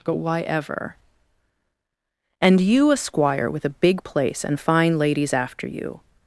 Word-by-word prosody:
'But 165 0 -2
why 165 0 -3
ever? 155 -3 -6 1.4
And 185 +1 +6
you 255 +10 +4
a 285 - +3
squire 140 - -1
with 155 -1 -7
a - - 0
big 175 +6 +1
place 145 -3 -3
and 145 -1 -3
fine 165 +2 +2
ladies 145 -1 0
after 125 -1 -3
you!' - - -10
160 Hz, 155 wpm, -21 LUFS, 145-180 Hz, 1.4 s, And